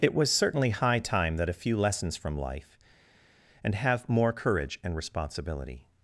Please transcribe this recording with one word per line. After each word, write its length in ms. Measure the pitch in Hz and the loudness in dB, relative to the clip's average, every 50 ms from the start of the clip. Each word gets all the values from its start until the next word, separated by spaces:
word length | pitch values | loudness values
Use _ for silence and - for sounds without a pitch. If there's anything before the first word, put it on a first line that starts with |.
It 140 | - 139 - | 2 2 2
was 160 | - 151 131 | 2 2 2
certainly 400 | - - - - - 143 135 120 | 2 2 2 2 2 2 2 2
high 260 | 107 - 131 123 120 | 2 2 2 2 2
time 400 | 117 113 - - 98 85 80 80 | 2 0 0 2 2 2 2 2
that 100 | 80 85 | 0 0
a 60 | 82 87 | 0 -2
few 240 | - - 117 113 | -2 -2 0 2
lessons 400 | 104 101 104 98 - - 85 - | 2 2 2 0 0 -4 -6 -6
from 180 | - - 78 76 | -4 -6 -4 -4
life, 440 | 71 69 65 65 69 - - - _ - - - _ _ _ _ _ _ _ _ _ _ _ _ - | -4 -4 -6 -6 -10 -12 -16 -20 _ -20 -20 -20 _ _ _ _ _ _ _ _ _ _ _ _ -4
and 120 | - 110 101 | -2 -2 -2
have 340 | 101 117 127 123 120 - - | 0 0 0 0 0 0 0
more 240 | 120 113 117 117 | 2 4 4 2
courage 480 | 117 - - 127 104 82 71 65 - - - | 0 0 0 0 0 2 0 -4 -8 -8 -6
and 100 | 90 82 | -4 -4
responsibility. 920 | 80 78 - - 85 78 73 - - 73 80 78 71 67 64 62 65 - _ _ _ | -4 -6 -6 -6 -4 -6 -4 -6 -8 -6 -6 -6 -6 -6 -10 -12 -14 -18 _ _ _